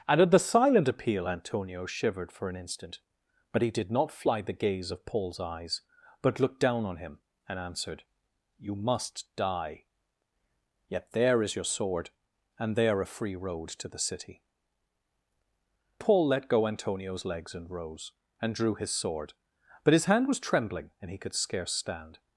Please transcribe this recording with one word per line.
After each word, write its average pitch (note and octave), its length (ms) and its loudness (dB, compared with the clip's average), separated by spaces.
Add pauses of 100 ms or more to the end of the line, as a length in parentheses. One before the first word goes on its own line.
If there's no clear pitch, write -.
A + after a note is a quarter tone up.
And D3+ 140 6
at F#3 100 8
the F#3 80 10
silent A#3 480 6
appeal G2+ 400 0
Antonio F#2 580 -4
shivered F#2 460 -4
for - 180 -6
an F2+ 60 -6
instant, F2+ 440 -12 (520)
but A2+ 100 2
he A#2 100 2
did G#2 200 -2
not C#3+ 200 2
fly A2+ 300 0
the F#2+ 120 -6
gaze F#2 380 -2
of - 140 -10
Paul's F#2+ 340 -4
eyes, E2+ 420 -6 (400)
but B2+ 180 0
looked - 200 0
down A#2+ 260 2
on F2+ 120 -6
him D#2 220 -10 (280)
and F#2 120 -6
answered, F2 440 -8 (560)
"You G2+ 160 -6
must G#2+ 600 -4
die. F2 500 -4 (1000)
Yet F2+ 240 -6
there A#2+ 300 4
is G2+ 140 -2
your F#2 100 -4
sword, F2+ 440 -2 (480)
and A2 180 -2
there A2 260 4
a F#2 40 0
free G2+ 300 -8
road F2 340 -6
to - 180 -12
the - 120 -12
city." - 420 -6 (1600)
Paul F#3+ 280 4
let C3+ 220 0
go A2 200 4
Antonio's F#2+ 580 -4
legs E2+ 280 -6
and E2+ 160 -10
rose, E2 420 -10 (300)
and A2+ 140 -4
drew A2+ 180 2
his G2+ 160 -6
sword. D#2 440 -6 (500)
But D3+ 100 8
his D#3+ 120 4
hand A#3 220 4
was C#4 120 0
trembling, F2+ 500 -2 (100)
and F2 120 -10
he F#2+ 60 -8
could - 160 -10
scarce - 380 -4
stand. D#2+ 460 -8 (200)